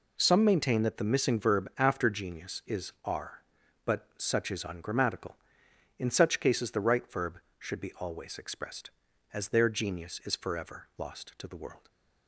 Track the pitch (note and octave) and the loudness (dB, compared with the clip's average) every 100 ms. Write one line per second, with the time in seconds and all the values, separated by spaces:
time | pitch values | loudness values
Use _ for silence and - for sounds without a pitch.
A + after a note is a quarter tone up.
0 | _ - - F3+ A3 F3+ - A2+ A2 - | _ -2 4 6 6 4 4 2 2 0
1 | A2 C3 - A#2 A2+ G2+ F#2+ - C3+ - | 0 2 2 2 4 2 0 2 2 4
2 | A#2+ G#2 F#2 E2 F2+ - - G#2 - _ | 0 0 -8 -10 -12 -14 -6 -6 -6 _
3 | - E2 D2+ - _ _ _ _ - G#2+ | -4 -4 -4 -16 _ _ _ _ -2 -2
4 | _ _ - A2+ - F#2+ D#2+ E2+ E2 A#2 | _ _ 0 0 -2 -6 -6 -8 -2 2
5 | B2 F#2+ - - _ _ _ _ _ _ | 2 0 -14 -16 _ _ _ _ _ _
6 | B2 - - - C#3 A#2 A#2+ A2 G#2 B2 | -2 4 4 6 2 2 -2 0 2 2
7 | - F#2+ F2 E2+ _ _ - F#2+ F#2+ - | 0 -6 -6 -6 _ _ -10 -8 -8 -8
8 | F2+ E2 - - - - - - - _ | -8 -8 -10 -12 -12 -10 -10 -10 -16 _
9 | _ _ _ G#2 G2 A#2 A#2 G#2+ G#2+ F2+ | _ _ _ -6 2 4 4 2 -4 -4
10 | E2 - - - F#2 E2+ D#2+ - - - | -8 -10 -6 -6 -4 -4 -6 -14 -16 -10
11 | D2 - - - F#2 E2 D2 - _ _ | -8 -8 -16 -14 -12 -10 -12 -12 _ _
12 | _ _ | _ _